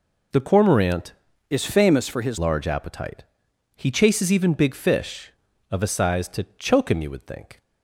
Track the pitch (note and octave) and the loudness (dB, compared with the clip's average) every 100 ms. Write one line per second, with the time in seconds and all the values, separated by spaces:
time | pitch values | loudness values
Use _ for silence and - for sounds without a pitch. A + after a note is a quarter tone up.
0 | _ _ _ C3+ - G3 G#3 B2 F#2 F2 | _ _ _ -4 2 4 6 4 2 -2
1 | - _ _ _ _ C3+ - G3+ G3+ C#3 | -6 _ _ _ _ -6 0 2 4 4
2 | - B2 B2 G#2+ E2+ D#2 D#2 D2 - - | 0 -6 -6 -2 -2 -2 -2 -4 -6 -12
3 | - - _ _ _ _ _ _ C#3 - | -12 -14 _ _ _ _ _ _ -4 2
4 | G#3+ G3+ F3 G3 F#3 D3+ C#3+ - F#3 C#3 | 2 2 0 2 2 2 0 0 0 0
5 | - - - _ _ _ _ F#2 G2+ - | -2 -14 -20 _ _ _ _ -4 -4 0
6 | F2+ F2+ F2+ - F#2+ _ - C4+ - E2 | 0 -2 -4 -8 -10 _ 0 0 2 -2
7 | D2+ C2+ - - - - _ _ | -2 -10 -14 -16 -16 -20 _ _